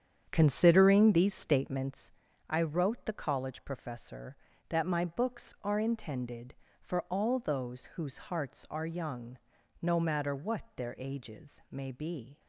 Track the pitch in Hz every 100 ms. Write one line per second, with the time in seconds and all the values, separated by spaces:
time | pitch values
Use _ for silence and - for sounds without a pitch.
0 | _ _ _ - 156 - 170 170 190 196
1 | 220 165 196 - - 135 139 135 135 -
2 | - _ _ _ - 165 165 156 185 233
3 | - 208 - 139 131 - - 135 - 120
4 | - 120 123 - _ _ _ 165 170 175
5 | 175 - 254 - - - 202 208 226 233
6 | - 131 123 117 123 - _ _ - 180
7 | - 190 220 254 233 139 123 123 - -
8 | 147 - - 175 139 - - 156 160 165
9 | 160 123 117 123 _ _ _ _ 170 170
10 | 165 151 143 143 175 220 - - 120 -
11 | 139 139 120 110 - - _ 135 135 131
12 | 156 165 113 143